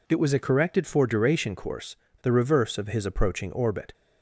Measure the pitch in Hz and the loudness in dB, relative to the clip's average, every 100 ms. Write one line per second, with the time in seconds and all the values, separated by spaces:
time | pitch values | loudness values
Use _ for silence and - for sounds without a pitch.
0 | _ 165 151 139 - 131 170 196 156 147 | _ 0 2 0 2 2 2 -2 0 0
1 | 127 113 117 160 113 90 - 65 - - | 2 2 2 2 -2 -6 -8 -10 -12 -18
2 | _ _ 127 120 123 151 110 - 101 113 | _ _ 2 2 4 2 2 -4 -4 -4
3 | 98 - 101 - 95 - 120 87 - - | -2 0 0 0 -8 -2 -2 -2 -10 -20
4 | _ _ | _ _